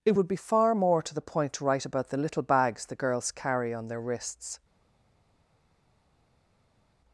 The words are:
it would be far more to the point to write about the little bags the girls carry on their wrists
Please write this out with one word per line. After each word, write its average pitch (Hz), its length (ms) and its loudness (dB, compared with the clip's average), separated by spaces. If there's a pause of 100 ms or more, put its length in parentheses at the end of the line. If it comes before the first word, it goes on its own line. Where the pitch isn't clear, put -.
it 208 140 4
would 190 140 2
be 190 80 -2
far 226 380 2
more 180 260 4
to - 120 -12
the 151 80 -6
point 147 320 -2
to 143 120 -8
write 135 200 2
about 135 220 -2
the 135 100 -4
little 151 260 -2
bags 127 420 2
the 127 100 -12
girls 123 360 -2
carry 123 420 -2
on 113 140 -8
their 117 140 -8
wrists - 580 -8 (2500)